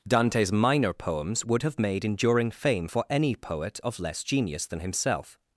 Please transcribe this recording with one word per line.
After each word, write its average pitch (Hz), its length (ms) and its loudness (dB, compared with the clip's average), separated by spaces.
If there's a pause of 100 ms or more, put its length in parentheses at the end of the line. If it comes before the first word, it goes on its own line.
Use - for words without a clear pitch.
Dante's 117 440 4
minor 113 420 4
poems 82 520 -4
would 117 180 0
have 151 160 -4
made 101 280 0
enduring 117 460 2
fame 95 360 0
for 117 240 -2
any 143 240 0
poet 82 480 -6
of 120 160 -4
less 82 240 -6
genius 98 440 -2
than 85 140 -8
himself. 90 580 -4 (200)